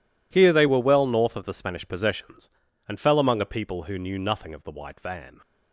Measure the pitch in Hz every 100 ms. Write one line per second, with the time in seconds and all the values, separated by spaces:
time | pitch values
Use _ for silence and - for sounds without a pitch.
0 | _ _ _ 185 185 156 147 131 123 139
1 | 135 117 117 107 98 92 98 87 - 90
2 | 107 98 - - - _ _ _ - 104
3 | 151 151 135 113 98 113 104 90 78 95
4 | 92 98 95 107 80 76 82 73 73 -
5 | 90 90 64 73 _ _ _